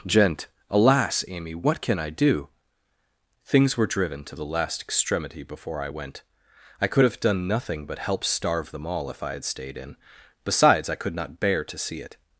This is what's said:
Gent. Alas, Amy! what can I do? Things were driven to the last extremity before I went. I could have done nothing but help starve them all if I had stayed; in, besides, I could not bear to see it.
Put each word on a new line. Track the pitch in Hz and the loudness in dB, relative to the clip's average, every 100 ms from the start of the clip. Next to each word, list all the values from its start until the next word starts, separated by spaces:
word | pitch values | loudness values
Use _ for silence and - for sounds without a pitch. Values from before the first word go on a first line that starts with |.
| 92 | 4
Gent. | 107 98 78 - _ _ | 6 6 2 -10 _ _
Alas, | 104 117 135 101 - - | 6 6 6 0 -4 -6
Amy! | 90 82 | -10 -8
what | 82 135 160 | -2 -2 0
can | - 92 | -2 -2
I | 78 | -2
do? | 80 147 82 69 _ _ _ _ _ _ _ _ _ | 2 2 2 -4 _ _ _ _ _ _ _ _ _
Things | - 135 135 123 | 2 4 4 2
were | |
driven | 107 - 87 71 | 0 0 -2 -4
to | 76 | -10
the | 76 | -8
last | 73 82 80 - | -4 -2 -2 -6
extremity | - - - 90 76 - | -4 -2 0 -2 -2 -10
before | 71 76 - 78 | -12 -10 -8 -6
I | 71 | -6
went. | 73 - - _ _ _ _ - - | -6 -10 -12 _ _ _ _ -20 -4
I | 101 | 0
could | - | 4
have | 127 - | 4 4
done | 110 95 90 | 0 2 0
nothing | 113 - 80 73 | -2 -2 -6 -6
but | 73 | -6
help | - 98 | -4 -2
starve | - - 90 85 78 | -2 -2 0 -2 -4
them | 73 78 | -8 -6
all | 87 69 | -4 -4
if | 65 | -6
I | 71 | -8
had | 71 | -6
stayed; | - - 67 65 | -8 -8 -8 -10
in, | 67 - _ - _ _ | -12 -16 _ -20 _ _
besides, | - - 151 90 80 | -4 6 6 6 0
I | 78 | -4
could | - 85 | -4 -4
not | 78 - | -8 -2
bear | 101 87 | 0 0
to | 76 - | -4 -10
see | - 80 | -8 -8
it. | 65 - _ | -10 -16 _